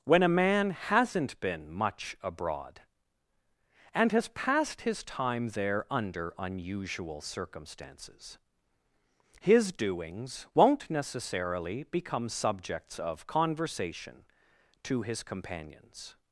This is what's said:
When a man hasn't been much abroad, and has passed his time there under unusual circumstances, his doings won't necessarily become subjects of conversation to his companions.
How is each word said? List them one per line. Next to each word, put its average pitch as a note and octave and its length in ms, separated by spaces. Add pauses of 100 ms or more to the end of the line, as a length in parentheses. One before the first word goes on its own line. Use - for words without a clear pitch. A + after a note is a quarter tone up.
When E3+ 200
a F3+ 60
man F#3+ 420
hasn't G3 680
been D#2+ 300
much G2 520
abroad, D#2+ 600 (1120)
and A3+ 180
has G#3 180
passed - 520
his A3+ 220
time A#2+ 460
there G2+ 420
under F#2 480
unusual F#2 840
circumstances, - 1160 (1000)
his G#3 320
doings F#2+ 840
won't C4 360
necessarily F#2+ 960
become C#3 440
subjects G2 720
of D#2+ 260
conversation D#3 960 (600)
to B2 180
his A2 220
companions. E2+ 960 (140)